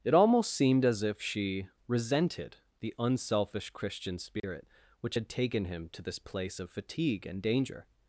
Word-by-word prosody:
It - - +1
almost 220 +6 +8
seemed 130 -1 +6
as 115 -4 +4
if 105 -1 -1
she 95 -2 -2 0.2
resented 130 +8 +1 0.2
the 110 -1 -6
unselfish 110 -4 0
Christian 100 -2 -6
spirit 95 0 -7 0.3
which 120 - -4
had 115 -2 -2
taken 120 -5 0
him 85 -2 -8
to - - -12
this - - -6
place 95 0 -6
of 90 -1 -9
fatigue 105 - -2
and 95 +2 -7
danger. 125 +5 0
110 Hz, 165 wpm, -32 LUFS, 95-125 Hz, 0.3 s, almost